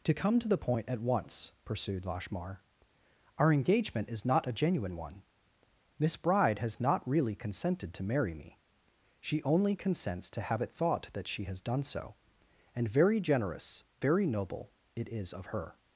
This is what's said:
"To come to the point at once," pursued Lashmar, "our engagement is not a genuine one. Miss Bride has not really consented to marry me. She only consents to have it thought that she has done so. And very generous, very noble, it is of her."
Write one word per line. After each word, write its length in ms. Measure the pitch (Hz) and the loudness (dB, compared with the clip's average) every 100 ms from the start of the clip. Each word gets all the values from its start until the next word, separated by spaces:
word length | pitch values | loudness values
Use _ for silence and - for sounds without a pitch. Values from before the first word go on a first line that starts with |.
"To 80 | - | 2
come 240 | 151 196 233 | 2 4 2
to 80 | 233 | 4
the 100 | 196 | 2
point 320 | - 117 110 | 2 0 0
at 120 | 123 | -2
once," 500 | 120 120 - - - _ | 2 0 0 -8 -8 _
pursued 420 | - 104 - 95 | -6 -4 -2 -4
Lashmar, 580 | 92 87 - 95 87 95 _ _ _ _ _ _ _ - | -4 -6 -6 -6 -6 -12 _ _ _ _ _ _ _ 2
"our 160 | 151 | 6
engagement 560 | 147 135 214 214 113 107 | 6 4 2 2 -4 -4
is 160 | 113 | -2
not 220 | 127 139 - | 2 2 2
a 60 | |
genuine 420 | 110 156 180 95 | 0 2 2 -2
one. 260 | 85 80 98 _ _ _ _ _ _ _ _ | -6 -8 -12 _ _ _ _ _ _ _ _
Miss 180 | 156 - | 0 0
Bride 400 | 160 202 139 104 | 2 4 4 2
has 220 | 117 - | -4 0
not 280 | 123 190 - | 0 0 0
really 280 | 151 120 | 0 0
consented 580 | 101 107 95 175 180 87 | -2 -4 -2 -2 -2 -6
to 100 | - | -6
marry 300 | 95 135 107 | -2 0 -2
me. 240 | 78 69 - _ _ _ _ _ _ | -4 -14 -20 _ _ _ _ _ _
She 240 | - 151 | -4 -2
only 320 | 135 165 202 | 2 2 2
consents 560 | 202 196 175 - 90 - | 0 0 0 -2 -4 -4
to 100 | - | -6
have 180 | 101 110 | -2 -2
it 120 | - | -2
thought 420 | - 165 131 - | -2 0 0 -4
that 140 | 101 - | -8 -6
she 160 | - | -6
has 180 | 82 92 | -4 -4
done 220 | - 127 | -2 -2
so. 320 | 135 - - - _ _ _ _ _ | -2 -4 -8 -16 _ _ _ _ _
And 140 | 123 113 | -4 0
very 300 | 120 185 220 | 4 4 4
generous, 640 | 156 135 98 71 - - - _ | 2 2 2 -4 -2 -4 -6 _
very 260 | 135 180 | 2 2
noble, 460 | 185 107 95 113 117 _ _ | 2 0 -2 -6 -10 _ _
it 120 | - 113 | -8 -6
is 260 | 113 92 | -4 -4
of 140 | 98 - | -6 -6
her." 280 | 107 - - _ | -6 -6 -14 _